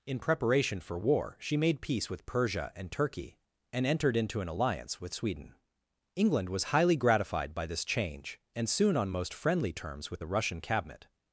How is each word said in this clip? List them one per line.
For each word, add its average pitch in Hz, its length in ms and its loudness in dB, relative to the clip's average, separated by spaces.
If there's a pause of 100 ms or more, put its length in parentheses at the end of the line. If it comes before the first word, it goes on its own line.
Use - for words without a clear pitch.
In 131 140 -2
preparation 131 600 2
for 85 180 -6
war 104 420 2
she - 180 0
made 156 240 2
peace 120 280 -2
with - 160 -8
Persia 101 500 0
and 92 160 -10
Turkey, - 460 -4 (340)
and 127 140 0
entered 143 320 2
into 110 240 0
an 87 60 -4
alliance 82 520 -2
with 90 140 -8
Sweden. 87 400 -4 (640)
England 156 340 2
was 95 160 -2
highly 170 300 4
gratified 104 580 2
by 85 120 -2
this 82 200 -6
change, 76 540 -4 (160)
and 117 120 -2
soon 196 300 4
on 101 120 2
most 90 240 -2
friendly 151 380 0
terms 73 400 -8
with 87 100 -8
the 80 80 -8
Russian 90 340 -2
cabinet. 90 460 -4 (260)